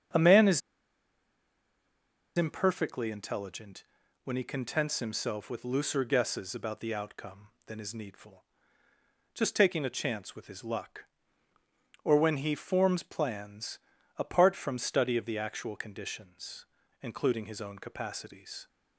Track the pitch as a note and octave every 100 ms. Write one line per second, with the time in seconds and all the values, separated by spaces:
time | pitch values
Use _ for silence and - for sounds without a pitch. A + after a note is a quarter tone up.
0 | _ D#3 E3 G3+ G#3 D#3+ _ _ _ _
1 | _ _ _ _ _ _ _ _ _ _
2 | _ _ _ - D#3+ - F#3+ - D#3 -
3 | A2+ G#2 - A2 G2 - G#2+ F#2 _ _
4 | _ _ - B2+ B2+ C#3 A#2+ D#3 D3+ -
5 | A2+ G#2+ A#2+ G#2+ - B2 B2 C3 D3 C#3+
6 | A#2+ C3 A2+ A2+ F#2+ A#2 A2 G#2+ A2+ G#2+
7 | G#2 - G2 G2 G#2 _ - G#2+ G#2 A2+
8 | G2+ - G#2 F#2+ _ _ _ _ _ _
9 | _ _ _ - A3+ - F#3+ D#3+ C3+ -
10 | C#3+ G#2+ - - - F#2+ A2+ A2+ F2+ -
11 | - _ _ _ _ _ _ _ _ -
12 | - D3 D#3+ D3 D3+ D3 - F#3 F#3+ F3+
13 | - - C#3 G#2 G#2 G2+ - - _ _
14 | _ - - - F#3 F3 - B2+ - C#3+
15 | B2 A#2+ G#2+ G#2+ G#2+ - A#2 G#2+ G#2+ G2+
16 | G2 - F#2+ F2 - - - _ _ _
17 | B2 - C#3 A#2 G#2 G#2 G2+ G2+ - -
18 | A2 - A2 F#2+ G2 - - _ _